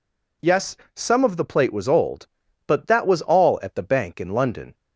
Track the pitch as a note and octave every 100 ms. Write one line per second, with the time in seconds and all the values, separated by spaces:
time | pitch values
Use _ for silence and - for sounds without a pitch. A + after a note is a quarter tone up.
0 | _ _ _ _ D#3 F#3 - - _ -
1 | - A#3+ C4 E3+ D3+ D#3+ C3 G#2 G2+ D#3
2 | D2+ C2 - _ _ _ - D3 - A3+
3 | A#3+ F3 - F3+ E3 G2 G2 - F2+ C3+
4 | F2+ - F2+ G#2+ C3 D#2 B1+ _ _